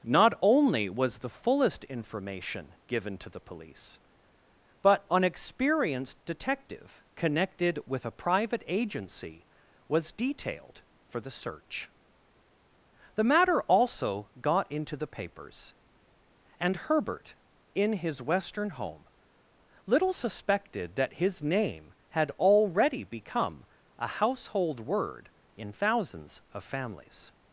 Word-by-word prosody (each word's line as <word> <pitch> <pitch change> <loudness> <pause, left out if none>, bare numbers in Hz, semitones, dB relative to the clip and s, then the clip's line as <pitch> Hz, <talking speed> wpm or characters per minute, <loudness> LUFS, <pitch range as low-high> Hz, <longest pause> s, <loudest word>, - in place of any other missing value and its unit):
Not 205 - +7
only 220 - +6
was 130 +6 -1
the 125 - -7
fullest 260 - +2
information 105 -7 -8
given 105 -5 -4
to - - -13
the - - -13
police, - - -16 0.8
but 200 0 +6
an 185 +1 +5
experienced 185 - 0
detective 260 - -6
connected 175 +2 +1
with 130 0 -4
a 115 - -4
private 205 - 0
agency 130 - -4 0.4
was 155 +1 +1
detailed 265 +5 -5 0.3
for - - -6
the - - -11
search. - - -8 1.2
The 215 - +2
matter 335 +8 +6
also 105 - +2
got 125 - +2
into 150 0 -5
the 155 - -5
papers, - - -12 0.8
and 180 +2 +1
Herbert, 310 - -1 0.4
in 205 +2 +3
his 165 -9 -4
Western 190 - -1
home, - - -9 0.8
little 310 - +4
suspected 200 - -2
that 135 - 0
his 180 -1 -1
name 150 - 0 0.2
had 155 -3 +1
already 210 - +5
become 115 -3 -4 0.3
a - - -3
household 200 - -1
word 110 - -3 0.3
in 105 -1 -10
thousands 200 - -1
of - - -10
families. 130 -7 -9
175 Hz, 115 wpm, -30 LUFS, -, 1.2 s, Not